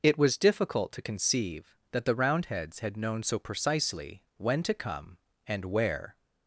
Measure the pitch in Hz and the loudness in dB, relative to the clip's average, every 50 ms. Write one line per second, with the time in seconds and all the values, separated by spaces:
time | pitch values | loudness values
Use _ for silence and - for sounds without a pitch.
0 | - 151 147 - 147 135 - - - 202 208 - 196 - - 113 95 - - - | 6 4 6 6 4 4 4 6 4 4 4 4 -2 0 0 -2 -2 -2 -6 -10
1 | - - 107 98 - - - 127 107 90 80 78 - - _ _ _ _ - 123 | -6 -6 -4 -2 0 0 2 2 0 -2 -4 -8 -12 -16 _ _ _ _ -4 0
2 | 117 139 117 123 127 135 151 170 175 - 113 90 80 80 - - - 107 104 110 | 0 0 2 2 2 2 2 0 -2 -2 -4 -4 -4 -6 -8 -6 -6 -6 -4 -2
3 | 110 110 113 110 107 - 120 104 _ - 104 - - 143 156 160 - - - 80 | -2 -2 -2 -2 -2 -2 -2 -2 _ -6 -6 -2 0 0 0 0 0 -2 -4 -6
4 | 73 76 87 95 _ _ _ _ 95 117 131 156 175 - - - - 113 80 71 | -10 -10 -12 -16 _ _ _ _ -2 0 0 0 0 -2 -2 -2 -4 -6 -6 -6
5 | 76 87 90 _ _ _ _ _ _ - 107 101 92 92 95 110 117 101 78 69 | -8 -12 -20 _ _ _ _ _ _ -6 -4 -4 -2 0 2 2 2 2 0 -4
6 | - - - _ _ _ _ _ _ | -6 -12 -18 _ _ _ _ _ _